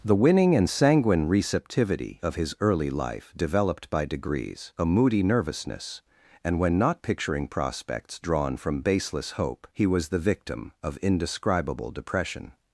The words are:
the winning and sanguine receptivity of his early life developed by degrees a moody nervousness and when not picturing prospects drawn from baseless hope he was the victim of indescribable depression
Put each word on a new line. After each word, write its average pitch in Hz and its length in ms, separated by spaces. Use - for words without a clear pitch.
the 107 120
winning 175 400
and 92 120
sanguine 113 600
receptivity 92 920
of 82 140
his 80 260
early 85 280
life 62 460
developed 85 540
by 76 160
degrees 69 720
a 87 80
moody 107 360
nervousness 90 800
and 85 160
when 87 200
not 143 240
picturing 73 460
prospects - 680
drawn 73 380
from 73 240
baseless 92 520
hope 65 420
he 107 120
was 90 220
the 95 100
victim 80 540
of 73 160
indescribable 85 920
depression - 600